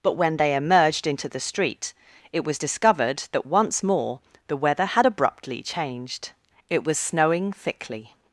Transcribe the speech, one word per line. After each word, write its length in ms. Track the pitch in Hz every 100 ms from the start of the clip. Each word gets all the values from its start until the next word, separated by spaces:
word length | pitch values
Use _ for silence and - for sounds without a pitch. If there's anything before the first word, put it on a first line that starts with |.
But 100 | 190
when 240 | 165 165 156
they 180 | 151
emerged 500 | 139 147 185 156 156
into 240 | 160 143 139
the 100 | 139
street, 540 | - - 165 - - _ _ - _
it 100 | 165
was 140 | 147
discovered 720 | 147 147 - 220 170 120 139 -
that 140 | 139 131
once 360 | 185 220 -
more 380 | 196 180 117 127 _ _ -
the 100 | 143
weather 280 | 147 147
had 220 | 190 233
abruptly 580 | 254 208 139 - - 127
changed. 720 | - - 147 123 127 - - _ _ _ _
It 160 | 170
was 140 | 156 151
snowing 560 | - 165 156 170 196
thickly. 640 | 190 - - - 113 113 _ _